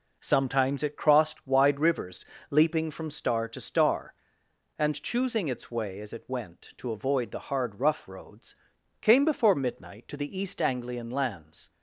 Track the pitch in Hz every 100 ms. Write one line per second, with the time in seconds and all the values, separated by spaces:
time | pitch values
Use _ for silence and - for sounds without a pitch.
0 | _ _ - 139 135 135 131 139 147 -
1 | - 147 151 - - 131 143 143 160 156
2 | 92 - - - - 139 160 160 160 -
3 | 160 - 135 117 113 127 - 170 151 90
4 | 67 _ _ _ _ _ _ - 151 147
5 | - 240 254 220 165 123 - 117 107 95
6 | 107 117 - 127 95 - - - 127 107
7 | 135 139 113 98 - 139 120 104 143 151
8 | - 185 - 113 - - _ _ _ _
9 | - 254 285 - 220 156 131 - 170 107
10 | - 139 143 190 190 - 151 127 120 123
11 | 117 131 131 90 78 - - _